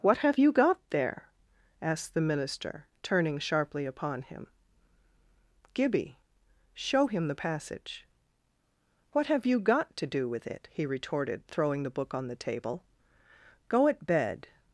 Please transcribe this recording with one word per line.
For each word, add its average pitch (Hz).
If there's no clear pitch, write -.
"What 220
have 285
you 285
got 320
there?" -
asked 160
the 165
minister, 151
turning 165
sharply 147
upon 131
him. -
Gibbie 220
show 269
him 170
the 143
passage. -
"What 294
have 294
you 247
got 220
to -
do 135
with 117
it?" -
he 156
retorted, 135
throwing 143
the 131
book 135
on 131
the 120
table. 120
"Go 269
at -
bed." 139